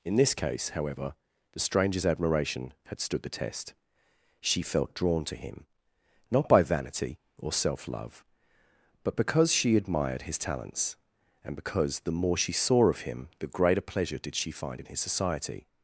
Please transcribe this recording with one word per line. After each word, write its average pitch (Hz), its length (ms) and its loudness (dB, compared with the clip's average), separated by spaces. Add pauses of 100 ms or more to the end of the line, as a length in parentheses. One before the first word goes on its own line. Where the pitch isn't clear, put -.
In 92 120 -2
this 135 180 4
case, 64 360 -4
however, 69 440 -4 (400)
the - 60 -12
stranger's 95 460 0
admiration 76 680 0 (140)
had - 120 -10
stood - 240 -4
the - 60 -8
test. - 440 -8 (640)
She - 220 -2
felt - 340 -2
drawn 82 300 0
to - 100 -8
him, 62 300 -12 (640)
not 135 180 2
by 98 140 10
vanity 67 560 -2 (180)
or 76 160 -4
self - 340 -2
love; 57 380 -10 (760)
but - 120 -2
because 160 380 4
she 117 220 4
admired 73 480 0
his - 160 -6
talents, - 560 -4 (480)
and 71 120 -6
because 73 440 0
the 85 180 -2
more 87 180 2
she - 160 -2
saw 123 340 4
of 82 160 2
him 62 360 -8
the 76 100 -8
greater 92 340 4
pleasure 82 360 -4
did 73 160 -8
she - 160 -4
find 67 320 -8
in 64 60 -14
his 69 160 -8
society. 76 680 -4 (160)